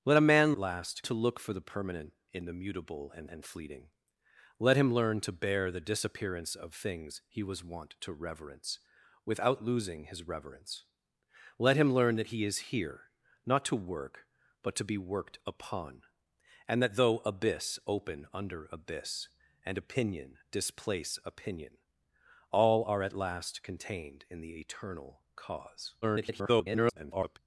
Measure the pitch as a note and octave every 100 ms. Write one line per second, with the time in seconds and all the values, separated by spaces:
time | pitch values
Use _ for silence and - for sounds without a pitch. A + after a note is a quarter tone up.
0 | C#3 D3+ D3+ D3+ D3+ C#3 F#2+ F2+ F2+ -
1 | - A#2 A#2 A#2 - F#2 - G2+ G2 F2
2 | D#2 _ _ F#2 F2 F2 G2 F#2 D#2+ D2+
3 | C#2+ E2 D2+ E2 - F2 D2+ C#2 C#2+ _
4 | _ _ _ _ - _ A#2+ C3+ C3+ A#2+
5 | A2+ A2 - F2+ G2+ G2 F#2 F2 D#2 G#2
6 | G#2+ - G2+ F2 E2 - E2+ - G#2+ E2+
7 | D#2 - _ A2+ G2 F2+ F2 E2+ D2+ -
8 | - D2+ E2+ D#2 D2 C2+ - - _ _
9 | _ _ - G#2+ A2+ C3+ A2 A#2+ G2 D#2+
10 | D2+ F2 E2 D#2+ C#2+ C2+ - - _ _
11 | _ _ _ - - - B2 C3+ C#3+ B2+
12 | A#2+ A2+ G#2+ A2+ G#2 G2 - A#2+ D#2 C2
13 | - _ _ _ - C3+ - B2 F2+ E2
14 | C#2 - _ _ _ _ A2 - G#2+ G#2
15 | F2+ G2 - - - - - G2+ D2+ B1+
16 | _ _ _ _ _ - - A#2 B2 G2+
17 | B2 A2+ G#2+ G2 A2 E2 - - - G#2
18 | - D2+ D2+ F#2 G2 F2 D2+ D#2+ D#2 D#2
19 | - - - _ _ _ - F#2+ - C3+
20 | A2 E2+ C2+ C2 _ G2+ - - - F#2
21 | D2+ - - - - F2 C2 _ _ _
22 | _ _ _ - _ G2+ A2+ A2+ A2+ G2+
23 | F#2+ F#2+ F#2+ F2+ - - - F2+ - G2
24 | D2 C#2+ - F2 D#2+ E2 D#2 - G2+ E2+
25 | C2+ D2 _ - - D#2+ - - - _
26 | A2 G#2+ G#2+ - G2+ A#2 G#2+ A2 A#2 -
27 | D2 F#2 F2 -